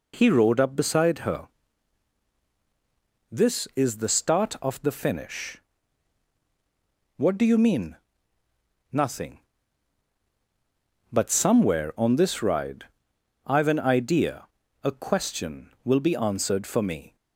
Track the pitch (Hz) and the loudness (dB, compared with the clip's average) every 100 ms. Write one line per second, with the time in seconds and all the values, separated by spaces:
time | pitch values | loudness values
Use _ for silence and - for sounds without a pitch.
0 | _ - 233 135 110 120 135 139 - 156 | _ 2 4 6 4 4 2 0 -2 2
1 | 165 160 107 82 - _ _ _ _ _ | 0 0 -4 -6 -10 _ _ _ _ _
2 | _ _ _ _ _ _ _ _ _ _ | _ _ _ _ _ _ _ _ _ _
3 | _ _ _ 113 233 - - - 131 110 | _ _ _ 0 0 0 -6 -2 -2 0
4 | 113 - - 170 220 - 131 - 147 - | -2 -2 2 0 0 -4 -8 -4 -6 -2
5 | 143 85 65 - - - _ _ _ _ | -4 -4 -10 -12 -14 -16 _ _ _ _
6 | _ _ _ _ _ _ _ _ _ _ | _ _ _ _ _ _ _ _ _ _
7 | _ - 147 190 233 226 226 151 82 - | _ -2 -2 2 2 4 4 2 -4 -12
8 | _ _ _ _ _ _ _ _ _ 135 | _ _ _ _ _ _ _ _ _ -2
9 | 143 - 73 62 _ _ _ _ _ _ | -2 -4 -12 -14 _ _ _ _ _ _
10 | _ _ _ _ _ _ _ _ _ _ | _ _ _ _ _ _ _ _ _ _
11 | _ 113 104 - 185 240 139 82 76 - | _ -2 0 0 4 4 4 0 -4 -2
12 | 117 127 180 - 107 78 69 69 - _ | 0 2 0 0 -2 -2 -4 -12 -20 _
13 | _ _ _ _ - 139 151 151 127 127 | _ _ _ _ -2 0 2 0 0 0
14 | 123 165 82 65 - _ _ _ 143 135 | 2 0 0 -4 -20 _ _ _ -6 -6
15 | - 190 - - 85 71 - _ 120 135 | -4 -4 -4 -8 -8 -10 -18 _ -2 0
16 | 151 165 110 98 - 98 98 120 101 78 | 0 -2 -2 -2 -2 -4 -2 -4 -2 -6
17 | - _ _ | -12 _ _